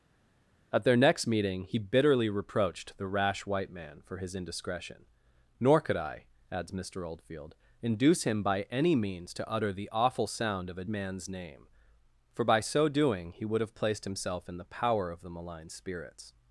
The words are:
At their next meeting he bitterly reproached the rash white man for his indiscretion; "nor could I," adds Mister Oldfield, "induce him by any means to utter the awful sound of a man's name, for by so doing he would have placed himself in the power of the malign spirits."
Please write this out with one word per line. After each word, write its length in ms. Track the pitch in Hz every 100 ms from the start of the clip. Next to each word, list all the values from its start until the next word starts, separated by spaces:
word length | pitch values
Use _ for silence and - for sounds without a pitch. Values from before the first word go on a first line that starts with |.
| _ _ _ _ _ _ _
At 120 | 113
their 120 | 127 120
next 300 | 135 170 -
meeting 380 | 110 101 92
he 140 | 92 117
bitterly 500 | 101 127 147 127 110
reproached 680 | 101 - 117 95 - - -
the 100 | 98
rash 380 | 98 101 98
white 260 | 101 98 95
man 300 | 90 76 78
for 120 | - 92
his 180 | 92
indiscretion; 680 | 92 82 - - 87 - - - _ _ _ _ _
"nor 220 | 123 156
could 160 | - 90
I," 300 | 76 58 - _ _
adds 220 | 92 85
Mister 320 | 95 90 95
Oldfield, 520 | 85 82 - 80 76 - _ _
"induce 400 | 117 110 113 180
him 180 | - 107
by 200 | 98 98 -
any 240 | 123 170
means 380 | 143 101 90 87
to 160 | - 104
utter 240 | 110 107
the 160 | 95 101
awful 360 | 110 123 - 107
sound 420 | - 113 95 90
of 100 | 90
a 60 | 92
man's 380 | 104 95 95 87
name, 400 | 92 87 64 - - _ _ _ _ _
for 100 | -
by 160 | 117 110
so 280 | - 147 156
doing 460 | 143 147 95 87
he 120 | - 110
would 160 | 113
have 140 | 110 -
placed 280 | 107 104
himself 460 | 101 98 98 90 -
in 80 | 90
the 60 |
power 480 | 95 - 120 110 87
of 100 | 85
the 80 | 92
malign 400 | 85 87 82 80
spirits." 640 | - - 87 69 - - _ _